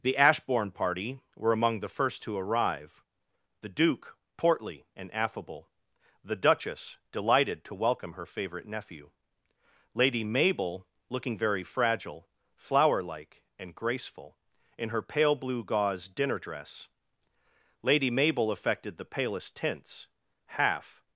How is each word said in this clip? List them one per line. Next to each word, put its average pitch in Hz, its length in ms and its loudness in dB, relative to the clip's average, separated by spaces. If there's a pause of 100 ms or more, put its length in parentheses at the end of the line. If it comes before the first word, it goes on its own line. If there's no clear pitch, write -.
The 131 140 2
Ashbourne 131 540 6
party 95 480 -2 (160)
were 113 180 2
among 113 280 2
the 98 80 -6
first - 340 -2
to 107 120 -4
arrive; 95 680 -2 (580)
the 107 80 -10
Duke 143 480 0 (180)
portly 107 480 0 (120)
and 95 180 -12
affable; 101 560 -6 (540)
the 104 120 -4
Duchess 104 640 0 (140)
delighted 110 540 2
to 101 100 -10
welcome 104 380 0
her 87 120 -10
favourite 90 400 -8
nephew; 90 460 -12 (840)
Lady 120 300 2
Mabel 107 640 0 (220)
looking 123 280 -4
very 101 260 0
fragile, 107 640 -2 (280)
flower 139 480 2
like, 80 400 -12 (160)
and 90 160 -12
graceful, 113 600 -6 (380)
in 117 140 -6
her 110 140 -2
pale 151 320 2
blue 127 280 -4
gauze 101 440 0
dinner 117 320 -2
dress. 76 480 -12 (960)
Lady 139 260 4
Mabel 131 400 2
affected 104 480 -4
the 92 80 -10
palest 107 500 -6
tints, - 520 -6 (400)
half - 560 -4 (120)